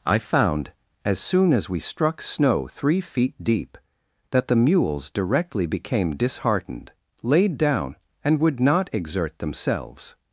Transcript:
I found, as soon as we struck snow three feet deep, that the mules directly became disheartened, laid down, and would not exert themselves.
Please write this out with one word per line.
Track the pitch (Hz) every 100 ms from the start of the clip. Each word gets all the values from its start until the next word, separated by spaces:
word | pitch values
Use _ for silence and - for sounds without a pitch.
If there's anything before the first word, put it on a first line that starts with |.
I | 73 107
found, | - 151 101 76 69 _ _ _
as | 104 95
soon | - 185 185
as | 123 92
we | 87
struck | - - 156 160
snow | - - 143 85
three | 64 - 139 185
feet | 185 - 127 -
deep, | 87 110 67 - _ _ _ _ _
that | 131 -
the |
mules | 117 123 185 92 73 69
directly | - 92 135 170 104
became | 82 87 - 117 87
disheartened, | 73 123 - 123 104 - 62 60 _ _ _
laid | 117 151 202 143
down, | 151 123 65 - _ _
and | - 151
would | 160 127
not | 131 170 190
exert | 104 78 90 80 _
themselves. | 78 - - 95 58 58 - - _